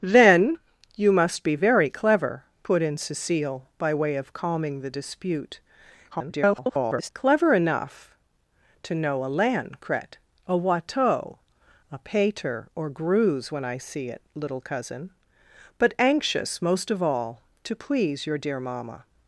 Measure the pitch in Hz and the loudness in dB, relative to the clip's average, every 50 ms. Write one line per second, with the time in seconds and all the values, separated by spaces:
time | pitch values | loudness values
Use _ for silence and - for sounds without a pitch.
0 | - 185 202 247 240 208 180 170 196 269 330 - _ _ _ _ _ _ _ - | -2 6 8 10 10 10 10 8 6 2 0 -4 _ _ _ _ _ _ _ 0
1 | 208 202 196 180 165 175 - - _ 165 151 143 185 220 254 214 156 135 - - | 2 4 4 4 2 2 -2 -4 _ -2 0 2 2 4 4 4 4 2 -2 0
2 | - 214 220 190 151 123 120 135 _ _ _ _ _ - 190 170 160 151 147 147 | 2 4 4 4 2 -4 -8 -10 _ _ _ _ _ 0 2 2 2 0 -2 -6
3 | - - 151 - - - 175 156 147 143 135 131 131 _ _ _ 165 156 151 147 | -8 -8 -8 -8 -4 -2 -2 -2 -2 -4 -6 -10 -12 _ _ _ -2 -2 0 0
4 | 151 151 143 135 135 - _ - - 170 170 160 156 147 139 139 131 135 131 143 | 0 -2 -2 -4 -6 -8 _ -6 -4 -4 -2 -2 -4 -4 -6 -6 -8 -8 -8 -8
5 | 139 - - _ - 185 170 147 - _ - - _ _ _ _ - - - _ | -10 -12 -14 _ -4 -4 -4 -4 -6 _ -16 -20 _ _ _ _ -20 -20 -20 _
6 | _ _ - 175 139 151 - 185 190 202 202 - - 254 - 143 127 113 131 - | _ _ -10 -10 -10 -6 -4 0 2 2 2 0 -4 -2 -2 0 0 0 -2 -2
7 | - - _ - - 262 285 302 349 320 262 185 170 165 147 123 - 139 - - | -4 -8 _ -2 2 2 2 4 4 4 4 4 4 2 0 -2 -4 -8 -12 -20
8 | - _ _ _ _ _ _ _ _ _ _ _ _ _ _ _ - - 175 160 | -20 _ _ _ _ _ _ _ _ _ _ _ _ _ _ _ -8 -6 -4 -2
9 | 156 147 139 131 131 131 139 160 208 247 254 170 117 - - _ - - 151 120 | -2 0 -2 -2 -2 -2 0 0 2 2 0 -2 -4 -8 -14 _ -6 -4 -4 -4
10 | - _ - _ _ _ _ _ _ - 180 180 175 190 175 170 - - - 269 | -4 _ -20 _ _ _ _ _ _ -2 -2 0 2 0 0 0 -2 -6 -2 0
11 | 262 233 156 - - - - _ _ _ _ _ _ _ _ _ _ _ 147 135 | 2 2 2 0 -4 -10 -16 _ _ _ _ _ _ _ _ _ _ _ -16 -16
12 | _ - - 208 202 214 202 - - 139 120 113 - - _ - 156 151 135 139 | _ -4 0 2 2 2 0 -2 -6 -6 -6 -6 -10 -10 _ -8 -8 -8 -6 -4
13 | 160 170 190 220 233 196 147 131 123 - 151 143 135 123 123 131 - - - 151 | -2 0 2 4 4 2 2 0 -4 -6 -8 -6 -4 -6 -6 -8 -10 -10 -10 -8
14 | 131 120 113 - _ _ _ 151 147 143 131 131 _ - 151 123 117 - 123 123 | -8 -8 -10 -12 _ _ _ -10 -8 -6 -8 -10 _ -6 -8 -6 -6 -8 -10 -12
15 | 160 190 _ _ _ _ _ _ _ _ _ - - - _ _ 233 214 - - | -12 -14 _ _ _ _ _ _ _ _ _ -20 -20 -20 _ _ 0 2 2 2
16 | 240 262 294 302 - - - - - - - - 175 170 185 185 - - 220 185 | 4 4 4 2 0 -2 -2 -2 -4 -4 -6 -2 0 0 0 0 0 -4 -2 0
17 | 180 156 139 120 117 113 123 _ _ _ _ _ _ - 226 _ - - 285 262 | 0 0 0 0 -2 -4 -8 _ _ _ _ _ _ -10 -8 _ -4 -2 0 0
18 | 208 151 143 135 - 156 151 147 - 147 139 131 127 127 123 123 117 117 117 135 | 0 0 -2 -4 -4 -4 -6 -4 -4 -4 -6 -4 -6 -6 -8 -8 -10 -12 -14 -16
19 | - _ _ _ _ | -20 _ _ _ _